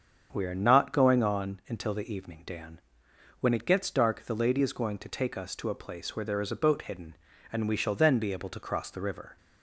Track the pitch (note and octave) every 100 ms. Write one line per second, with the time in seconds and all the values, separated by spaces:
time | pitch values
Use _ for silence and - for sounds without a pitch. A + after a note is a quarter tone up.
0 | _ _ _ A2+ F#2 F2+ G#2+ C3+ - -
1 | C3 B2+ A2 G2+ G2 G2 - A2+ A2+ G#2
2 | G#2 G2+ F2+ E2 - E2+ D#2+ E2 _ _
3 | _ _ - _ B2 A#2 - G2+ - C#3+
4 | A#2 A2 - A2 A#2 C3 C3+ - A2+ G2+
5 | - - B2+ G#2 F#2 - A2+ G2+ - F2
6 | - - G#2+ G#2 G2+ A2 D#3 D#3 - F#2+
7 | E2 - _ - - A#2 G#2+ G#2+ - G#2
8 | D#3 B2 G#2 F#2 F#2+ - - E2 - F#2
9 | G2 F2+ - - _ _